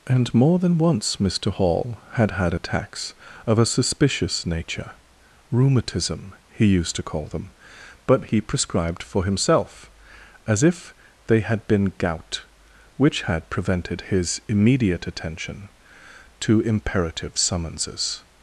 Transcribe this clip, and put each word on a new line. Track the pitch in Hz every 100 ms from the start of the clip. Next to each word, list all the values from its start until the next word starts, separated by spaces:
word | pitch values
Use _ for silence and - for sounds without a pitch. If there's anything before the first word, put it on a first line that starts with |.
| -
And | 127 120
more | 113 143 180
than | 180 165
once | 165 120 - -
Mister | 95 - 110
Hall | - 92 90 120 113 -
had | - 104
had | 87 87
attacks | 85 - - 98 - - - - -
of | - 110
a |
suspicious | 113 - - - 143 - 90 -
nature, | 87 82 - - - - _ _ _ _ _
"rheumatism" | 120 135 131 - 98 - 82 95 - _
he | - 104
used | 92 82
to | -
call | - 80
them, | 76 80 95 _ - - - - -
but | 131 -
he | 110
prescribed | - 139 - - 85 87
for | - 101
himself | 92 98 - 156 - - - - - - - - -
as | 104
if | 156 175 - - - _ -
they | 113
had | 101 110 -
been | 104 98 -
gout | 90 80 - - - _ _ - -
which | - 131 -
had | - 82 -
prevented | - 87 90 - 85 -
his | 95 87 - -
immediate | 104 107 131 104 85
attention | - - 82 80 - 69 98 _ _ - - - - _
to | - 107
imperative | 110 107 - 101 82 - - -
summonses. | - 87 80 76 - - - - _ _